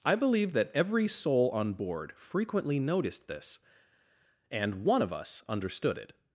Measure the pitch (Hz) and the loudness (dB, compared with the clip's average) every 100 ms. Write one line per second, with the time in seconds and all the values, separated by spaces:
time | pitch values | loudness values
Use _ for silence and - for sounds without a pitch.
0 | 139 214 269 226 202 127 104 135 185 226 | 2 4 4 4 2 2 2 0 2 2
1 | 214 - 156 127 123 110 107 101 95 82 | 0 0 2 4 4 2 -2 -2 -4 -4
2 | 76 - - 180 220 202 143 143 135 185 | -8 -14 -6 -4 0 -2 0 0 0 0
3 | 117 - - 73 - - _ _ _ _ | -2 -6 -10 -10 -10 -12 _ _ _ _
4 | _ _ _ _ _ 110 104 98 113 254 | _ _ _ _ _ -2 -2 0 2 2
5 | 98 78 - - - 107 92 - 147 - | 2 -4 -8 -10 -6 -4 -4 -2 -2 -2
6 | 107 _ _ | -10 _ _